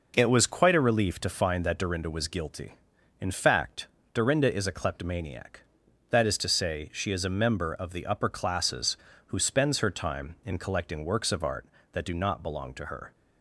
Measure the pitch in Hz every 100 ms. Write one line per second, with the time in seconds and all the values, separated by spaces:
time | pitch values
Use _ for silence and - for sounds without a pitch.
0 | _ - 123 123 - - 180 170 123 110
1 | 95 - - - 95 90 85 82 90 85
2 | 80 80 78 90 76 - - - _ _
3 | _ _ 95 - 151 101 65 - - _
4 | _ - 113 151 131 98 98 - 95 -
5 | 87 87 78 58 - - _ _ _ _
6 | _ 117 110 95 107 - 90 78 76 -
7 | 107 92 92 95 117 104 82 - 90 87
8 | - 107 110 - 92 90 - 64 - -
9 | - - _ 98 - - 143 135 104 -
10 | 87 69 71 82 - 90 - 92 82 78
11 | 78 110 - 87 76 62 - _ _ 87
12 | 87 85 98 87 82 73 65 65 73 71
13 | - _ _ _